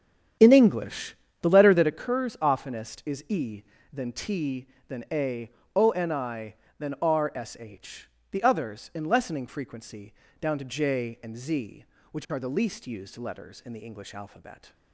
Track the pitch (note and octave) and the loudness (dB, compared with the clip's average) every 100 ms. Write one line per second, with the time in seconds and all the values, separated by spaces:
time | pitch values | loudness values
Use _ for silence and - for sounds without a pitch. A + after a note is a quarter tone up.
0 | _ _ _ _ A3+ C4+ A3+ A#2 G#2+ - | _ _ _ _ 10 10 8 4 -8 -12
1 | - - _ _ E3+ F#3+ G3+ F3 D3+ - | -14 -16 _ _ 6 8 8 8 4 0
2 | - B3+ B3+ - D3+ C3+ C#3 A#2 A2 - | -4 -4 -4 -2 0 0 -4 -10 -10 -12
3 | - C#3 - G3+ A#2+ G#2 _ _ _ C#3 | -8 -10 -4 -4 -4 -10 _ _ _ -8
4 | B2 A#2+ - G3 C#3+ C3 C3 _ _ B2+ | -8 -8 -6 -4 -4 -6 -12 _ _ -10
5 | A#2+ D#3 C3+ A#2+ A2+ _ _ F#3+ A3 F3+ | -6 -4 -2 -4 -10 _ _ 2 2 2
6 | E3+ D3 B2 A2+ A2 - _ _ D3 C#3 | -2 -4 -4 -8 -12 -16 _ _ -8 -2
7 | E3 D#3 D3+ C3 A#2 - A2+ G2+ - - | 0 2 0 -4 -12 -14 -18 -18 -18 -20
8 | - _ _ G3 A#3 F#3+ A#2 G#2 - D#3 | -20 _ _ 0 2 0 -4 -10 -12 -10
9 | D#3 D#3+ - D3+ B2 - B2+ - - G#2+ | 0 0 0 -8 -6 -10 -10 -14 -16 -16
10 | G2+ _ _ _ D#3+ D3 C3 C#3+ C#3+ C3+ | -16 _ _ _ -4 -4 -6 -2 0 0
11 | A#2 A2+ A2+ A2+ C3 D3+ G#2 G2+ _ _ | -4 -8 -12 -12 -4 -4 -4 -16 _ _
12 | _ D#3 - C#3 B2+ D3+ A3+ - - G#2+ | _ -12 -8 -6 -4 -2 -2 -4 -10 -10
13 | G2 - A#2 F#2 F#2+ G#2 B2+ A2+ A2+ G#2+ | -10 -12 -10 -10 -16 -18 -14 -14 -14 -14
14 | G2 G2+ G2+ - - - - _ _ | -14 -14 -16 -18 -20 -20 -20 _ _